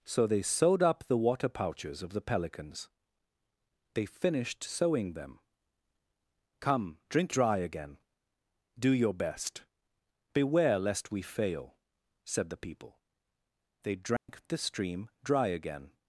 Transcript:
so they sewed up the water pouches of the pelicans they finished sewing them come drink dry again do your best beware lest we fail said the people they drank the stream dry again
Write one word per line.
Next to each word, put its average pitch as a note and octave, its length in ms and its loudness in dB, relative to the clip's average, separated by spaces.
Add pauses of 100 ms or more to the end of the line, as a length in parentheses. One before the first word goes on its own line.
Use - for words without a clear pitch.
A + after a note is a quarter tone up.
so - 240 2
they G#2 140 2
sewed F3+ 420 4
up E3 220 2
the B2+ 120 2
water A#2+ 320 2
pouches D#2+ 520 -6
of F2+ 120 -10
the G#2 80 -2
pelicans E2 680 -6 (1040)
they G#2+ 120 0
finished - 580 -2
sewing C3 500 0
them C#2+ 260 -14 (1200)
come A#2 400 -2 (100)
drink E3+ 240 0
dry A2+ 280 2
again D#2 400 -6 (800)
do B2 140 4
your A#2 220 4
best - 500 -6 (680)
beware C#3+ 440 4
lest G2 340 -2
we G2 100 -2
fail F2 560 -4 (460)
said F2+ 260 -4
the E2 240 -10
people - 260 -20 (840)
they G2+ 140 -4
drank - 520 -4
the E3 100 -4
stream F#2 520 -6 (140)
dry C3+ 240 2
again D#2 440 -6 (160)